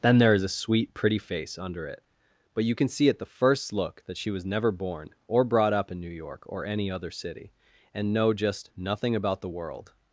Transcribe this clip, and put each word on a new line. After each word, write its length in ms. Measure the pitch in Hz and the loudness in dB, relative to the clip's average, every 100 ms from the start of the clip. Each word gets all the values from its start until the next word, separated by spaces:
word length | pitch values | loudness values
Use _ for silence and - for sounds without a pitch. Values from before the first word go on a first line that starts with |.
Then 160 | 120 123 | 8 8
there 160 | 117 | 8
is 100 | 104 | 6
a 60 | 95 | 2
sweet, 440 | - - 113 - | -6 0 0 0
pretty 240 | - 107 110 | 0 0 0
face 400 | - 85 78 - | -4 -8 -8 -10
under 300 | 90 87 76 | -10 -8 -10
it; 160 | 50 _ _ _ _ _ | -12 _ _ _ _ _
but 100 | - | -2
you 120 | 113 | 0
can 120 | 117 135 | 0 -2
see 200 | - 139 | 4 2
at 100 | - | 2
the 60 | |
first 460 | - _ 127 139 - | -8 _ 2 2 -2
look 320 | 101 82 - - | -4 -4 -8 -12
that 100 | 87 | -8
she 140 | 107 | -4
was 140 | 98 | -4
never 260 | 92 104 113 | -4 0 0
born 400 | 90 95 80 78 _ - | 0 -6 -8 -12 _ 0
or 160 | 117 | 2
brought 300 | 123 113 107 | 4 4 4
up 180 | 104 98 | 2 -2
in 80 | 90 | -8
New 100 | 85 | -10
York 340 | 85 76 67 | -10 -12 -14
or 200 | - - | -10 -8
any 240 | 78 104 98 | -4 -4 -4
other 220 | 92 85 | -4 -8
city, 420 | - 90 - - _ _ _ _ | -10 -10 -12 -16 _ _ _ _
and 200 | 107 104 | -6 -2
know 200 | 107 110 | 2 2
just 360 | 104 104 101 - | 2 0 -2 -12
nothing 400 | - 90 104 123 | -8 -6 -2 0
about 260 | 110 98 95 | 0 -2 -4
the 80 | 95 | -6
world." 460 | 87 80 67 - _ _ | -8 -10 -10 -16 _ _